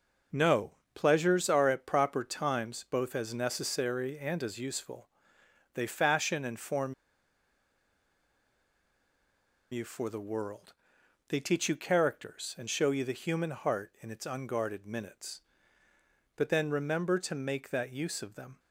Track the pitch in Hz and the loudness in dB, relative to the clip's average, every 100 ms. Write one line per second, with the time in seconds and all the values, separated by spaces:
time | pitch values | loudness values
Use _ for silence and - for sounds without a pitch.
0 | _ _ _ 143 165 123 104 _ _ - | _ _ _ 2 6 6 2 _ _ 2
1 | 151 156 175 180 175 147 139 131 - 147 | 4 6 6 4 4 6 6 4 2 4
2 | 139 135 120 - 151 127 113 120 - 123 | 4 2 -4 -2 0 0 -2 -10 -4 -2
3 | 127 131 110 120 123 - 131 - 123 123 | 0 -4 -4 -2 -2 -2 -4 -2 -2 -2
4 | 131 147 143 170 120 101 131 - - 120 | -4 -6 -4 -2 -4 -4 -6 -6 -8 -14
5 | - _ _ _ _ _ _ - 117 - | -16 _ _ _ _ _ _ -6 -6 2
6 | 151 156 - 160 127 113 - 143 135 131 | 4 4 2 -2 -4 -8 -4 -2 -2 -6
7 | _ _ _ _ _ _ _ _ _ _ | _ _ _ _ _ _ _ _ _ _
8 | _ _ _ _ _ _ _ _ _ _ | _ _ _ _ _ _ _ _ _ _
9 | _ _ _ _ _ _ _ 120 113 - | _ _ _ _ _ _ _ -6 -6 -4
10 | 113 107 101 110 104 104 - _ _ _ | -4 -4 -4 -4 -4 -8 -18 _ _ _
11 | _ _ _ 143 - 170 - 151 - 180 | _ _ _ -2 2 2 2 -2 2 4
12 | 151 - - - - - 117 - 147 139 | 4 0 -16 -10 -12 -10 -6 2 2 2
13 | 127 123 165 165 165 131 151 107 104 _ | -2 -4 -2 -2 -2 -2 0 0 -4 _
14 | 113 110 - 131 131 120 110 101 101 113 | -12 -10 -8 -8 -2 0 0 -4 -6 -8
15 | 98 - - - _ _ _ _ _ _ | -8 -12 -14 -14 _ _ _ _ _ _
16 | _ _ _ - 147 160 151 147 143 160 | _ _ _ -4 0 2 2 -2 0 -2
17 | 175 180 - 147 135 135 - 131 127 127 | 0 0 -2 -6 -4 -4 -4 -4 -4 -6
18 | 170 - 101 113 127 131 _ | -6 -6 -10 -12 -18 -20 _